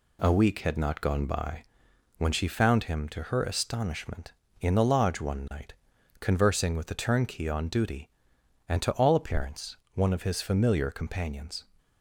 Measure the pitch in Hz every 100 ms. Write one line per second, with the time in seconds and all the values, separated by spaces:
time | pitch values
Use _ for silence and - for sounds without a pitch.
0 | _ _ 90 87 110 - 85 78 76 76
1 | 73 71 71 73 76 80 - _ _ _
2 | _ _ 80 - 90 - 110 117 - 78
3 | 76 - 80 127 - - - 117 104 -
4 | - - - _ _ _ 87 98 117 135
5 | 104 80 73 69 67 71 - - _ _
6 | _ _ - 90 104 - 90 82 - -
7 | - 120 127 - 78 76 80 117 110 67
8 | - _ _ _ _ _ - 87 - -
9 | 135 160 - - 69 73 - - _ -
10 | 95 90 95 87 - 98 120 92 69 -
11 | 82 92 82 71 76 - - _ _ _